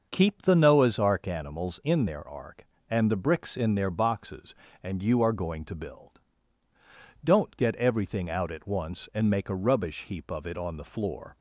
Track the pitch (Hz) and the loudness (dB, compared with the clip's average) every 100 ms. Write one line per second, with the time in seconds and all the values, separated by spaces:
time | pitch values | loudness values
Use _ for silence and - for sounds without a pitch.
0 | _ - 202 - - 175 151 147 127 110 | _ 2 2 2 4 6 8 8 4 4
1 | 101 98 - 85 73 78 90 - 143 165 | 2 2 -2 -6 -6 -6 -6 -4 0 0
2 | 104 76 - 71 - - _ _ _ 113 | 0 -4 -10 -14 -14 -20 _ _ _ 0
3 | 110 104 117 170 - - 113 101 98 87 | 2 2 0 0 -2 -4 -2 0 -2 0
4 | 113 113 - - - - - - 95 95 | -2 -2 -8 -16 -16 -20 -20 -14 -8 -2
5 | 104 123 113 107 85 80 78 82 73 - | 2 4 4 0 -4 -6 -8 -8 -10 -12
6 | - _ _ _ _ _ _ _ _ - | -20 _ _ _ _ _ _ _ _ -20
7 | - _ 160 208 - - 117 - 123 113 | -20 _ 2 2 2 0 -2 2 0 0
8 | 98 101 87 85 85 80 98 101 80 90 | -2 -4 -2 -2 -4 -6 -4 -4 -4 -8
9 | - 107 107 101 - 95 104 131 87 - | -8 0 0 0 -2 -2 0 0 -2 -8
10 | - 90 - 80 82 85 87 78 73 - | -10 -10 -6 -8 -6 -6 -6 -8 -10 -4
11 | 101 67 - - | -4 -6 -14 -18